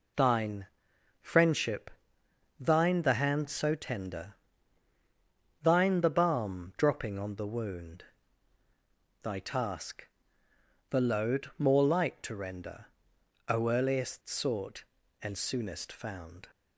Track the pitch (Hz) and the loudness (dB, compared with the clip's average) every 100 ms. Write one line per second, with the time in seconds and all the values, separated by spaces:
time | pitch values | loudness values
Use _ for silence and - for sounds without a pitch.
0 | _ - 131 117 107 101 95 _ _ _ | _ 2 4 4 0 -6 -12 _ _ _
1 | _ _ - 165 165 151 - 107 - - | _ _ 2 4 4 2 -2 -6 -10 -20
2 | _ _ _ _ _ _ 131 156 175 180 | _ _ _ _ _ _ 2 4 4 4
3 | 151 117 143 147 143 - 151 156 - 113 | 2 2 2 2 -2 -2 -2 -2 -4 -6
4 | 95 87 92 - _ _ _ _ _ _ | -4 -8 -10 -16 _ _ _ _ _ _
5 | _ _ _ _ _ _ 160 175 190 185 | _ _ _ _ _ _ 4 4 4 2
6 | 165 147 175 139 104 92 90 - 151 139 | 2 4 2 2 -2 -6 -10 2 2 2
7 | 113 98 104 101 104 117 107 90 85 87 | -6 -4 -6 -4 -4 -4 -4 -6 -10 -16
8 | - _ _ _ _ _ _ _ _ _ | -20 _ _ _ _ _ _ _ _ _
9 | _ _ 110 98 - 131 110 87 - - | _ _ -6 -6 -4 -2 -2 -4 -10 -14
10 | - _ _ _ _ _ _ _ _ 131 | -20 _ _ _ _ _ _ _ _ 0
11 | 123 107 110 135 - - 143 139 143 175 | 2 2 0 -2 -4 0 4 6 4 2
12 | 156 - - 104 95 92 87 87 - _ | 0 -4 -10 -8 -8 -8 -12 -14 -20 _
13 | _ _ _ _ - 113 117 120 131 135 | _ _ _ _ -2 0 2 2 2 0
14 | 127 - - - 147 110 98 - - _ | -2 -10 -8 -4 -2 -2 -4 -12 -20 _
15 | _ _ 104 98 - 127 104 82 - - | _ _ -8 -4 -4 -4 -4 -8 -12 -10
16 | 113 95 82 87 - _ _ | -8 -8 -12 -16 -20 _ _